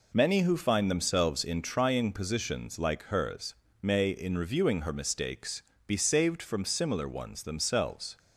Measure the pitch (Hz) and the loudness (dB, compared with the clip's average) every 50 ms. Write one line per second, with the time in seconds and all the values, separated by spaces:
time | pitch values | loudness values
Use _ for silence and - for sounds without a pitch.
0 | _ _ - 113 131 165 196 196 180 175 175 165 - 127 113 107 101 95 90 87 | _ _ 2 4 4 6 6 4 4 4 2 2 2 2 4 4 4 2 2 2
1 | - - - 90 85 82 73 - - - 85 85 80 - - 123 127 131 127 123 | 0 2 4 4 4 4 2 -2 -4 -2 -2 -2 -4 -2 0 0 2 2 2 2
2 | 117 107 95 104 95 92 113 113 - - 73 62 58 - - - 82 80 78 - | 0 0 -2 -4 -4 -2 -2 -2 -2 -4 -4 -6 -6 -10 -6 -2 0 0 0 -2
3 | - - 104 92 71 55 - - - - - _ _ _ _ _ - 101 101 101 | -4 -2 0 0 0 -2 -6 -8 -10 -12 -12 _ _ _ _ _ 0 2 4 4
4 | 98 98 - - - 92 92 87 85 85 117 165 196 156 107 82 76 82 73 71 | 4 2 0 -2 -4 -2 -2 -2 -2 0 0 2 2 2 2 0 -2 -4 -6 -4
5 | 69 - - - 71 64 65 - - - - - _ _ _ _ _ - 104 98 | -4 -6 -4 -4 -4 -6 -6 -8 -10 -10 -10 -10 _ _ _ _ _ -4 -2 0
6 | - - 156 151 165 170 165 165 - - - 101 92 - - - 180 156 113 82 | 2 2 4 4 2 2 0 -4 -8 -6 -4 -4 -2 -2 -2 -2 0 0 0 -2
7 | 73 69 62 65 60 53 52 - - 78 78 80 - - - 117 87 62 - - | -2 -4 -6 -8 -8 -8 -12 -10 -8 -6 -4 -2 -2 0 2 2 0 0 -4 -10
8 | - - - _ _ _ _ | -12 -14 -14 _ _ _ _